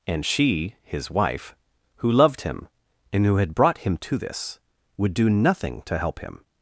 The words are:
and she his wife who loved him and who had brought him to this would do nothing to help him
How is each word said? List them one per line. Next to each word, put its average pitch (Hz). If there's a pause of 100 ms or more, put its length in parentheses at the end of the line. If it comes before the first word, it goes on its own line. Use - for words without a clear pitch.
and 80
she 104
his -
wife 76 (420)
who 117
loved 135
him - (440)
and 101
who 101
had 92
brought 156
him 87
to -
this - (360)
would 98
do 110
nothing 104
to 85
help 80
him 50 (180)